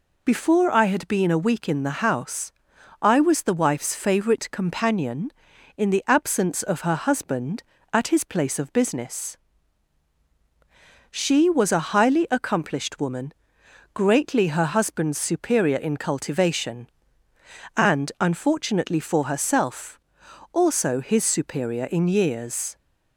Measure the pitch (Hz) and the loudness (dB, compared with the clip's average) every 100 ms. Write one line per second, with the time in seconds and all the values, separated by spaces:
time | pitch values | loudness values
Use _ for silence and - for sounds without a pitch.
0 | _ _ - 233 - 339 359 226 214 196 | _ _ -2 0 4 4 4 4 2 0
1 | - 202 185 165 196 240 - 143 139 139 | -2 0 2 2 2 0 -2 -2 -2 -2
2 | 226 135 - - - _ _ _ - - | 0 -2 -4 -10 -10 _ _ _ -20 -2
3 | 202 254 311 320 - 170 156 147 - - | 2 4 4 2 0 2 2 0 -4 -4
4 | 208 196 214 220 - - 180 - 226 214 | 0 0 2 -2 -2 -4 -4 -2 -2 0
5 | 127 123 247 _ _ - - - 208 190 | -2 -4 -6 _ _ -20 -20 -4 0 0
6 | - 269 - - 180 - - 165 170 160 | 2 2 2 -2 -2 -2 -4 -2 -2 -2
7 | - 285 - 131 127 214 _ _ _ 226 | 0 -2 -2 -6 -4 -8 _ _ _ -2
8 | - 320 - 185 139 - 139 - 127 131 | 2 -2 0 -2 -2 -2 -2 0 0 -4
9 | 120 - - - _ _ _ _ _ _ | -8 -10 -12 -14 _ _ _ _ _ _
10 | _ _ _ _ _ _ _ _ - _ | _ _ _ _ _ _ _ _ -20 _
11 | _ - - 277 349 320 202 175 156 202 | _ -8 2 4 6 4 2 0 2 4
12 | 233 302 330 254 - 185 151 147 - - | 4 4 2 -2 0 -2 -2 -6 -8 -6
13 | 139 127 135 _ _ _ _ - _ - | -6 -4 -10 _ _ _ _ -20 _ 0
14 | 196 240 - 247 180 156 160 214 214 - | 4 4 2 0 2 2 0 0 -2 -2
15 | 160 147 - 165 - 233 165 135 160 143 | -2 -2 -4 -6 0 2 2 0 -4 -6
16 | - 139 - 147 175 - - 117 120 _ | -4 -6 -4 0 0 0 -8 -10 -18 _
17 | _ _ _ _ - - - - 180 143 | _ _ _ _ -20 -20 -8 0 2 2
18 | 139 - 175 170 285 311 - 190 - 160 | -2 -2 -2 0 0 0 0 -2 0 -4
19 | - 160 135 143 - 277 139 - - - | 0 -2 0 -4 0 0 0 -6 -18 -20
20 | _ _ - - - 339 349 - 147 127 | _ _ -20 -20 -6 0 2 2 -2 -2
21 | 135 220 - - - 147 120 117 131 170 | 0 0 0 -2 -4 -4 -4 -4 -2 0
22 | 175 196 175 117 120 - - - _ _ | 2 2 0 -2 -8 -8 -8 -12 _ _
23 | _ | _